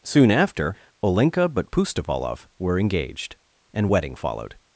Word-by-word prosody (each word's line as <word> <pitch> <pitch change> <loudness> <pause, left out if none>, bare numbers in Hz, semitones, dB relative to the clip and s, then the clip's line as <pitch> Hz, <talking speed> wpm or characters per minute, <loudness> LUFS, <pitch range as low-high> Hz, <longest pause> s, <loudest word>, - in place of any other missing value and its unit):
Soon 135 -7 +6
after, - - +2 0.3
Olenka 160 - +3
but - - -3
Pustovalov 185 +2 -3
were 90 0 -1
engaged, 95 -9 -3 0.4
and 105 -2 0
wedding 90 -10 +1
followed. 65 - -7
105 Hz, 125 wpm, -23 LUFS, 90-145 Hz, 0.4 s, Soon